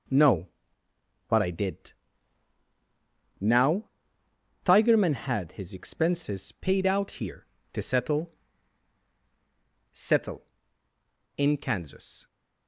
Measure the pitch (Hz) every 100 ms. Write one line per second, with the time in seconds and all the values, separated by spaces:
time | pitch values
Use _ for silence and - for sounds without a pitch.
0 | _ 131 147 90 90 _ _ _ _ _
1 | _ _ _ 110 90 82 98 80 - _
2 | _ _ _ _ _ _ _ _ _ _
3 | _ _ _ _ 104 120 135 190 - _
4 | _ _ _ _ _ _ - 196 226 220
5 | 185 139 - 113 85 - 92 98 - -
6 | 165 175 - 98 - - - 190 185 196
7 | 196 - 98 - _ _ _ - - 127
8 | - 151 170 _ _ _ _ _ _ _
9 | _ _ _ _ _ _ _ _ _ -
10 | - 151 - 78 _ _ _ _ _ _
11 | _ _ _ - 143 147 - 101 76 -
12 | - - - _ _ _